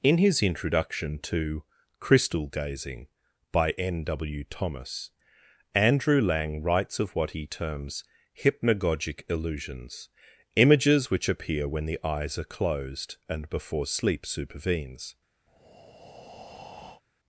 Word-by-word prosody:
In 145 +5 +7
his 190 -4 +5
introduction 75 -4 0
to 75 -1 -3 0.4
"Crystal 130 - +4
Gazing," 70 -1 -6 0.5
by - - +3
N 85 -4 -3
W 75 -1 -5
Thomas, - - -6 0.6
Andrew 135 +7 +5
Lang 75 -5 0
writes 90 +3 +1
of - - -2
what - - 0
he 75 -2 -8
terms 75 -3 -6 0.4
hypnagogic 100 - +1
illusions, 75 -7 -6 0.5
images 145 +2 +7
which 95 - 0
appear 75 -2 -1
when 75 +1 -4
the 80 - -3
eyes 75 -1 -3
are - - -3
closed 70 -1 -4
and 75 -1 -6
before - - -4
sleep - - 0
supervenes. 70 -4 -4
80 Hz, 110 wpm, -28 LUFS, 75-100 Hz, 0.6 s, In